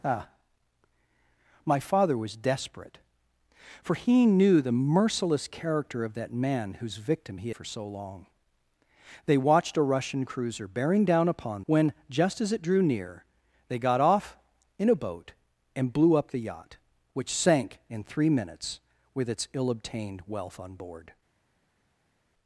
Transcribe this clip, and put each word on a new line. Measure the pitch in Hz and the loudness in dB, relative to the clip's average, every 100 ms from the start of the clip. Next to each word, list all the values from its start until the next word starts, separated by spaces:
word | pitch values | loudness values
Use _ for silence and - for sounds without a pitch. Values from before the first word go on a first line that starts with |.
Ah! | 147 120 - _ _ _ _ _ _ _ _ _ _ _ _ _ | -2 -4 -6 _ _ _ _ _ _ _ _ _ _ _ _ _
my | - 139 | 0 0
father | - 196 190 123 | 2 2 2 0
was | 110 | -4
desperate, | 110 127 131 - - - - _ _ _ _ _ _ - - | -4 -2 -2 -6 -16 -20 -20 _ _ _ _ _ _ -20 -14
for | - | -4
he | 165 - 247 | -2 4 6
knew | 233 190 196 170 | 6 6 6 6
the | 127 | 4
merciless | 120 139 170 214 - 180 147 - | 0 2 2 2 0 0 -2 -4
character | - 165 156 139 120 | -10 -4 -4 -4 -8
of | 113 | -8
that | 110 113 | -8 -8
man | 120 135 135 101 | -4 -2 -2 -6
whose | 95 117 101 | -10 -12 -10
victim | 107 160 - 92 | -4 -4 -4 -10
he | 117 | -10
for | 110 | -10
so | 101 117 | -12 -12
long. | 104 101 98 92 - _ _ _ _ _ _ _ - - | -10 -10 -12 -14 -20 _ _ _ _ _ _ _ -20 -8
They | - 139 | 2 2
watched | 135 160 - | 6 4 4
a | 165 | 0
Russian | 139 131 - 135 | 2 0 -2 -6
cruiser | 127 - 120 113 98 | -6 -4 -6 -6 -8
bearing | 107 143 202 | -4 0 2
down | 185 165 170 | 4 4 2
upon | 165 120 104 95 | -2 -8 -8 0
when, | 156 156 - _ | 2 2 0 _
just | 131 185 - | 0 0 0
as | 208 | -4
it | 220 | -2
drew | 160 190 | 0 2
near, | 180 113 90 87 _ _ _ _ _ | 2 0 -6 -14 _ _ _ _ _
they | 123 | -2
got | 123 127 | 0 4
off | 151 202 - - _ _ _ - | 4 2 -2 -20 _ _ _ -2
in | 208 | 0
a | 190 | 2
boat | 107 85 - _ _ _ _ - | -2 -8 -14 _ _ _ _ -4
and | 127 | -2
blew | 143 165 | 4 4
up | 151 - | 4 0
the | 131 | -8
yacht, | 107 82 - - _ _ _ | -8 -12 -18 -20 _ _ _
which | 135 123 | -8 -6
sank | - 180 151 104 - _ | 0 4 4 2 -12 _
in | 113 | -12
three | 101 - 156 | -8 0 2
minutes | 139 92 82 - - _ _ _ 135 | 2 -2 -10 -14 -14 _ _ _ -6
with | 120 | -4
its | 113 - | -4 -6
ill | 143 127 | -4 -2
obtained | 113 - 113 104 95 90 | -4 -6 -10 -8 -10 -10
wealth | 104 90 - | -8 -8 -12
on | 92 92 | -16 -14
board." | 90 82 82 _ _ _ _ _ _ _ _ _ _ _ _ _ | -14 -16 -20 _ _ _ _ _ _ _ _ _ _ _ _ _